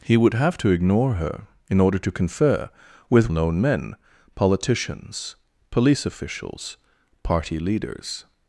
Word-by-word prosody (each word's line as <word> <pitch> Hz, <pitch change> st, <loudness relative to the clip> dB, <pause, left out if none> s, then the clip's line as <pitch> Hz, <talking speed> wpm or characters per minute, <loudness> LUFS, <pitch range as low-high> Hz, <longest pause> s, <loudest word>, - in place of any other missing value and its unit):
He 115 Hz, -, +4 dB
would 115 Hz, 0 st, +5 dB
have 155 Hz, +10 st, +1 dB
to 110 Hz, -, +1 dB
ignore 100 Hz, +8 st, +3 dB
her 80 Hz, -4 st, -6 dB, 0.2 s
in 95 Hz, -, +3 dB
order 95 Hz, 0 st, +4 dB
to 100 Hz, +1 st, -3 dB
confer 90 Hz, -2 st, 0 dB, 0.4 s
with 115 Hz, -1 st, +6 dB
known 80 Hz, +1 st, 0 dB
men -, -, 0 dB, 0.4 s
politicians, 95 Hz, -1 st, -1 dB, 0.4 s
police 135 Hz, +3 st, +3 dB
officials, -, -, -8 dB, 0.5 s
party 80 Hz, -1 st, -2 dB
leaders. 100 Hz, +6 st, -5 dB
95 Hz, 125 wpm, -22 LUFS, 85-115 Hz, 0.5 s, with